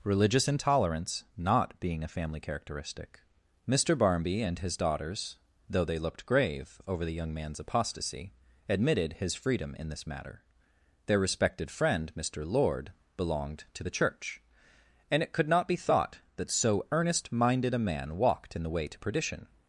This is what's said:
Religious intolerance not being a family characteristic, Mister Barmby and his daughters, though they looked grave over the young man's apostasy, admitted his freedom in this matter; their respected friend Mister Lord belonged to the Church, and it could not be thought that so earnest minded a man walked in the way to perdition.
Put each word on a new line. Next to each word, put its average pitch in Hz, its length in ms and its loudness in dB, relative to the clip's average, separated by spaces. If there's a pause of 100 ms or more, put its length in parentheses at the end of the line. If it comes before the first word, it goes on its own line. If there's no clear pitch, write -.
Religious 104 440 4
intolerance 120 760 0 (120)
not 98 420 2
being 82 240 -2
a 78 40 -6
family 78 320 -4
characteristic, - 800 -10 (480)
Mister 139 280 2
Barmby 92 460 4
and 90 160 0
his 92 180 -4
daughters, 78 640 -2 (320)
though 92 160 4
they 80 140 0
looked 80 260 -4
grave 87 640 0
over 85 180 0
the 80 80 -2
young 80 220 -4
man's 78 240 -6
apostasy, - 760 -4 (340)
admitted 101 460 2
his - 220 -2
freedom 80 420 -2
in 80 120 -8
this - 180 -8
matter; - 360 -10 (640)
their 104 140 4
respected 92 500 0
friend 92 460 0
Mister 78 320 -6
Lord 87 460 2 (220)
belonged 76 500 -4 (100)
to - 80 -10
the - 80 -6
Church, - 520 -2 (680)
and 151 100 2
it - 120 -4
could 156 160 0
not 175 180 4
be 180 80 0
thought - 440 0 (180)
that 92 120 -6
so 107 420 2
earnest 170 380 0
minded 123 440 2
a 117 120 0
man 76 300 -4
walked 107 400 0
in 82 80 -4
the 80 80 -4
way 80 160 -2
to - 120 -14
perdition. 104 480 -4 (220)